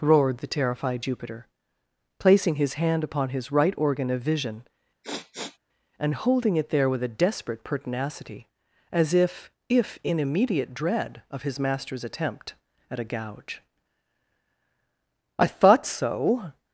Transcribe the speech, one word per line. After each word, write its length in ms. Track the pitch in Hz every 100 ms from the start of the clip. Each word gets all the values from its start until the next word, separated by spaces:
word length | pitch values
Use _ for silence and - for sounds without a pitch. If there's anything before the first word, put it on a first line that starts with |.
roared 380 | 151 156 135 127
the 80 | 147
terrified 560 | 156 127 123 135 123
Jupiter, 460 | 131 127 117 113 - _ _ _ _ _ _ _
placing 360 | 190 190 170
his 200 | 147 139
hand 280 | - 165 165
upon 280 | 151 143 131
his 200 | 131 123
right 240 | 143 147 -
organ 340 | 147 139 127
of 100 | 127
vision, 440 | 127 156 127 110 - _ _ _ - - - - - _ _ _ _ _
and 140 | 151
holding 440 | 139 240 254 226 165
it 120 | 151
there 200 | 147 135
with 140 | 127
a 60 | 123
desperate 540 | 110 170 - - 113
pertinacity, 840 | - 139 127 123 143 - - 113 - _ _ _ _
as 220 | 170 156
if 360 | 175 180 - - _ _
if 280 | 247 - -
in 160 | - 170
immediate 560 | 139 160 247 156 127
dread 480 | 123 160 214 120 120 _
of 120 | 135
his 160 | 143 127
master's 440 | 135 135 - 127
attempt 500 | 113 - 156 117 - - _ _ _
at 80 | 120
a 60 |
gouge. 560 | 113 117 110 104 - - _ _ _ _ _ _ _ _ _ _ _ _ _ _ _ _ _ -
"I 80 | 170
thought 380 | - 190 220
so! 680 | - - 120 92 151 240 180 - _